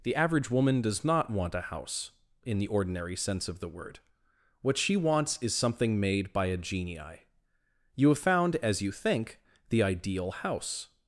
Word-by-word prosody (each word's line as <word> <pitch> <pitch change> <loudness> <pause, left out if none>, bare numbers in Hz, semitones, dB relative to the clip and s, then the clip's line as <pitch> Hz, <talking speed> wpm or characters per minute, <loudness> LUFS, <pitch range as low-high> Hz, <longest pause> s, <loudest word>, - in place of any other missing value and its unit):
The 120 - -1
average 155 -6 +2
woman 130 0 +4
does 105 -3 -1
not 160 -3 +2
want 90 -6 -3
a 90 - -2
house, - - -6 0.3
in 110 -4 -2
the 100 +1 -1
ordinary 90 -4 -2
sense 95 +1 -2
of 90 0 -8
the 85 - -8
word. 85 0 -14 0.6
What 135 +2 +1
she 200 +9 +3
wants 155 -4 +2
is 115 -4 0
something 120 -3 +1
made 100 0 0
by 100 -1 0
a 90 0 -1
genii. 85 -3 -7 0.7
You 140 +3 +7
have 145 -1 +4
found, 175 0 +3
as 105 - 0
you 100 -1 -2
think, 110 +2 -2 0.3
the 115 -1 +4
ideal 95 -1 -2
house. - - -5
105 Hz, 180 wpm, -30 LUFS, 90-135 Hz, 0.7 s, You